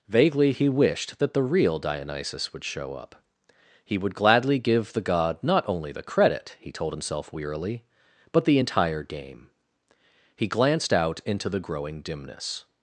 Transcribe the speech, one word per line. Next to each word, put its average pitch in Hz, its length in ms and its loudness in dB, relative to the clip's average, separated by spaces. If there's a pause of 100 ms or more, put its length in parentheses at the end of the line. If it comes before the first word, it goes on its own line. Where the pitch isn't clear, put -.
Vaguely, 143 440 4
he 139 180 2
wished 127 500 0
that 143 140 0
the 139 100 2
real 127 360 2
Dionysus 71 720 -6
would 73 100 -12
show 69 300 -8
up. 62 220 -14 (720)
He 104 120 -2
would 92 180 -2
gladly 120 440 4
give 117 340 2
the 113 80 -2
God 82 400 0
not 180 260 0
only 82 240 -4
the - 120 -10
credit, - 560 0
he - 120 -14
told 80 220 -4
himself 76 400 -8
wearily, 80 500 -6 (480)
but 165 140 4
the 143 140 4
entire 85 460 0
game. 67 460 -14 (880)
He 113 120 -2
glanced 135 460 2
out 82 320 2
into 101 240 -4
the 98 100 -2
growing 76 420 -6
dimness. 73 640 -10 (180)